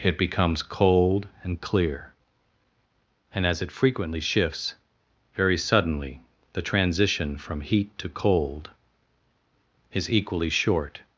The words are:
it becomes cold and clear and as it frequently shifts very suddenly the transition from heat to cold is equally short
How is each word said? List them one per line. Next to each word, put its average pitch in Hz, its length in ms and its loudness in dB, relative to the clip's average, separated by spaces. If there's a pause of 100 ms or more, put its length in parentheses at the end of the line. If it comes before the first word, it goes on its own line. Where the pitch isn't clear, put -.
it 90 140 0
becomes 87 460 0
cold 92 640 4 (160)
and 90 180 -6
clear 82 540 -2 (1200)
and 92 100 0
as 87 160 0
it 90 100 -6
frequently 90 480 -2
shifts - 540 0 (600)
very 95 220 2
suddenly 76 680 0 (300)
the 87 100 -4
transition 92 720 0
from 76 260 -8
heat 101 360 -2
to 92 100 -8
cold 78 640 0 (1200)
is 92 180 -4
equally 98 400 0
short 80 520 -2 (160)